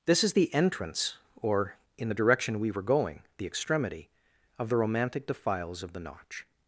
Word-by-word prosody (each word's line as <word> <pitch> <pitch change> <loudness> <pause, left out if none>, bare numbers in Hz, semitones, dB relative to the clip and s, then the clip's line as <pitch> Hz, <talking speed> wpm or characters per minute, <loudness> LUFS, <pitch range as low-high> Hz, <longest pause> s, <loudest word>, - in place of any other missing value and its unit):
This 170 +5 +7
is 215 - +3
the 185 -5 +4
entrance, 150 - +1 0.2
or, 100 -3 0 0.2
in 115 - -4
the 105 - -2
direction 110 -1 +3
we 110 0 0
were 100 -1 -5
going, - - +1
the - - -6
extremity, 125 - -2 0.5
of 120 -2 -4
the 120 - +2
romantic 120 +5 0
defiles 90 -9 -4
of 90 -2 -10
the 90 - -10
Notch. 80 -4 -12
110 Hz, 180 wpm, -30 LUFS, 95-135 Hz, 0.5 s, This